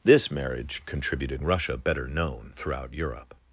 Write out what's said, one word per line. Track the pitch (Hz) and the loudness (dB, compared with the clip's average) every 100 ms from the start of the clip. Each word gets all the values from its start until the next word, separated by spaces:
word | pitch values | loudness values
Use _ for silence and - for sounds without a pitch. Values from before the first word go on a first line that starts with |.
This | 107 139 - | 10 8 6
marriage | 73 65 62 64 - - | -2 -4 -4 -6 -10 -6
contributed | 73 - 67 67 65 | -4 -2 -2 -4 -2
Russia | 76 90 - 62 | 0 0 0 -2
better | 87 73 65 | -2 -2 -2
known | 76 80 60 - | -2 -2 -4 -14
throughout | - 80 69 64 | -8 -6 -6 -8
Europe. | 64 78 58 - - _ | -6 -6 -6 -16 -20 _